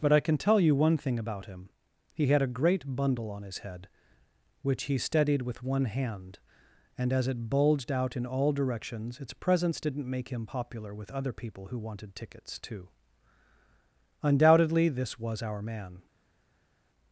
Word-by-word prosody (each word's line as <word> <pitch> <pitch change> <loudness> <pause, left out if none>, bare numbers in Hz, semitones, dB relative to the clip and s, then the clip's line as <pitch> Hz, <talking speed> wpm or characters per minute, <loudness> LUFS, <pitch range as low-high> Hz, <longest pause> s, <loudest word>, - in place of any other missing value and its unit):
But 145 -1 +3
I 150 - +9
can 155 +1 +1
tell 215 +7 +5
you 160 -6 +6
one 155 +3 +4
thing 130 -5 -2
about 110 -3 -6
him, 95 -2 -14 0.4
he 150 - 0
had 145 +1 +5
a 135 - +2
great 160 +9 +2
bundle 125 -5 0
on 100 0 -9
his 95 -2 -8
head, 90 -2 -12 0.8
which 135 -1 0
he 140 -2 0
steadied 145 +1 +2
with 125 0 -7
one 135 +1 0
hand, 105 -6 -5 0.6
and 125 0 0
as 130 -1 +2
it 120 -3 -3
bulged 145 0 +3
out 130 -1 -1
in 120 - -2
all 135 +4 +1
directions 120 -3 -4
its 135 -5 -9
presence 175 -2 +1
didn't 145 -3 -4
make 130 -1 -4
him 115 -4 -5
popular 115 -3 -7
with 105 -1 -11
other 135 -1 -3
people 105 -3 -11
who 125 - -6
wanted 105 -3 -10
tickets - - -11
too.' 95 -5 -11 1.3
Undoubtedly 160 +3 +7
this 130 -6 -4
was 115 -1 -4
our 105 -2 -5
man. 100 -5 -9
125 Hz, 170 wpm, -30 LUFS, 110-145 Hz, 1.3 s, I